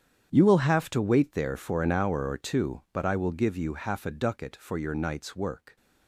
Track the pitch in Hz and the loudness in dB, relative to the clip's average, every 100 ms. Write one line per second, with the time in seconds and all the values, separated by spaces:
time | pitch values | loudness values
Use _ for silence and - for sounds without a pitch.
0 | _ _ _ 131 202 185 135 160 - 127 | _ _ _ 6 8 6 4 0 0 -2
1 | 104 123 143 - 69 67 - 85 82 87 | 2 2 2 -2 -4 -6 -4 0 2 2
2 | 101 78 69 69 - 139 78 64 _ - | 0 -2 -4 -6 -4 -2 -2 -6 _ -4
3 | 95 95 90 82 113 90 80 76 110 101 | -2 -2 -2 0 -2 0 -4 -4 -6 -6
4 | 90 76 117 113 69 - - 87 76 76 | -8 -4 -4 -4 -12 -14 -8 -6 -4 -2
5 | 80 76 - 90 95 65 - _ _ _ | -4 -6 -10 -8 -8 -8 -18 _ _ _